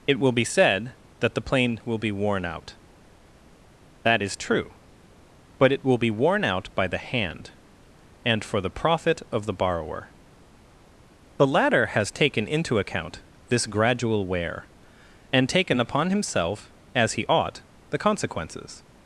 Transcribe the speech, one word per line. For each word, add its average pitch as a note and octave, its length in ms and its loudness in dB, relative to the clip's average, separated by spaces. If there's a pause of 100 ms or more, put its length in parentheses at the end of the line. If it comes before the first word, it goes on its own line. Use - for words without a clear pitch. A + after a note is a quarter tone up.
It C#3 120 4
will C3 120 4
be A#2 140 2
said, A#2+ 480 2 (260)
that A#2+ 160 0
the A#2+ 60 0
plane B2 440 0
will A2+ 140 -4
be G#2+ 120 -2
worn G2+ 340 -2
out. D#2+ 300 -10 (1300)
That A2+ 200 4
is G2 120 -4
true; - 380 -2 (840)
but C3 120 6
it C3+ 120 -4
will B2+ 160 2
be A#2 100 2
worn D#3 340 0
out F#2+ 300 -2
by F#2+ 140 0
the F2+ 100 -4
hand - 540 -6 (760)
and A2+ 180 2
for - 180 -2
the F#2 120 -4
profit D#3+ 480 0 (100)
of G#2+ 140 -4
the G#2+ 80 -4
borrower. F2 600 -4 (1200)
The D3 80 8
latter D#3 420 2
has G#2+ 220 0
taken B2 380 0
into D3+ 320 0
account F2 420 -6 (280)
this A#2+ 180 0
gradual A2 580 0
wear, F2+ 440 -6 (640)
and C3 180 4
taken F3+ 300 2
upon C#3+ 320 0
himself, G#2 600 -2 (240)
as A2+ 180 2
he - 140 -4
ought, C#3 340 0 (300)
the D3 80 -2
consequences. - 840 -4 (220)